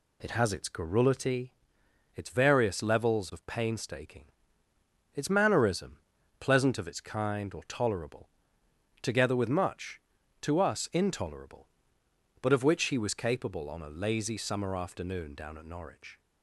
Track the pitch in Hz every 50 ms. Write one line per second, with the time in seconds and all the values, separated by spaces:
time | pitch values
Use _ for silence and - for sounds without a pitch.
0 | _ _ _ _ - - - 113 120 110 101 76 - - - - 87 80 92 113
1 | 123 131 127 - - 135 127 123 127 127 _ _ _ _ _ _ _ _ _ _
2 | _ _ _ - 101 - - 127 131 143 143 131 117 101 - - 107 107 110 113
3 | 113 117 113 107 95 - - - _ - - 120 113 113 113 104 - - - 69
4 | 76 - - - 76 _ _ _ _ _ _ _ _ _ _ _ _ _ _ _
5 | _ _ _ - 139 - 190 202 208 214 208 156 120 101 90 - - 65 69 _
6 | _ _ _ _ _ _ _ _ - - 131 131 127 135 113 - 90 82 - -
7 | _ - - 110 107 104 104 104 101 98 87 78 - - - - 123 117 104 87
8 | 78 73 - - - _ _ _ _ _ _ _ _ _ _ _ _ _ _ _
9 | - - 107 127 127 123 131 123 120 110 135 180 190 - - - - - - -
10 | _ _ _ _ _ _ _ _ - - 147 170 196 156 110 - - - - -
11 | 196 101 - - 98 78 73 67 67 - - - - _ _ _ _ _ _ _
12 | _ _ _ _ _ _ _ _ - 127 139 127 127 147 170 - - - 147 123
13 | 107 98 - - - 117 123 - - 113 95 87 73 73 76 85 78 76 73 82
14 | 101 107 113 110 104 107 110 101 - - 107 101 101 95 95 92 90 87 - -
15 | 90 90 92 90 80 73 71 76 78 76 78 78 80 80 85 87 85 69 67 _
16 | - - - _ _ _ _ _